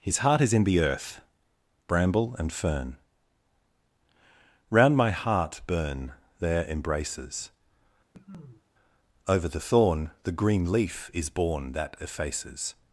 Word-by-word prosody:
His -, -, +1 dB
Heart 145 Hz, +4 st, +4 dB
is 130 Hz, -5 st, +5 dB
in 110 Hz, -2 st, +5 dB
the 95 Hz, -3 st, +4 dB
Earth 80 Hz, -, -2 dB, 0.7 s
BRAMBLE 95 Hz, +8 st, +2 dB
and 80 Hz, -1 st, -3 dB
fern 70 Hz, -7 st, -4 dB, 1.7 s
Round 130 Hz, +6 st, +8 dB
my 120 Hz, -3 st, +4 dB
heart 90 Hz, -, -1 dB
burn 70 Hz, -7 st, -4 dB, 0.3 s
Their 85 Hz, -1 st, 0 dB
embraces; 75 Hz, -1 st, -5 dB, 1.8 s
Over 95 Hz, -3 st, +2 dB
the -, -, -7 dB
thorn 85 Hz, -10 st, +3 dB
The 95 Hz, -, -3 dB
green 95 Hz, -1 st, +1 dB
leaf 110 Hz, -6 st, -1 dB
is 85 Hz, -4 st, -3 dB
born 80 Hz, -7 st, -3 dB
That -, -, -6 dB
effaces. -, -, -6 dB
85 Hz, 115 wpm, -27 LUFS, 80-110 Hz, 1.8 s, Round